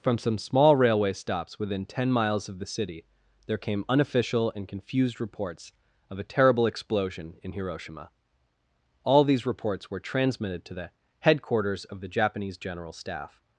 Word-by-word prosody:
From 125 -2 +2
some 115 -2 -2
small 145 +8 +7
railway 110 -7 +4
stops 95 - -6
within 100 -2 -4
ten 130 +5 -2
miles 105 -4 +1
of 100 - -11
the 100 - -9
city 90 -5 -6 0.4
there 110 -1 -3
came 100 -1 -4
unofficial 125 -4 +2
and 100 -2 -9
confused 120 +6 -2
reports 100 -7 -8 0.4
of 95 - -11
a 100 - -6
terrible 130 -2 +5
explosion 95 -6 -3
in 95 - -9
Hiroshima. 80 -5 -9 0.9
All 145 +2 +7
these 130 -4 +2
reports 110 -5 -4
were 95 -2 -6
transmitted 110 -7 -2
to - - -13
the - - -10 0.3
Headquarters 115 - +2
of 100 - -14
the 95 - -10
Japanese 100 -1 -1
General 85 -3 -10
Staff. - - -10
105 Hz, 160 wpm, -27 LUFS, 95-125 Hz, 0.9 s, small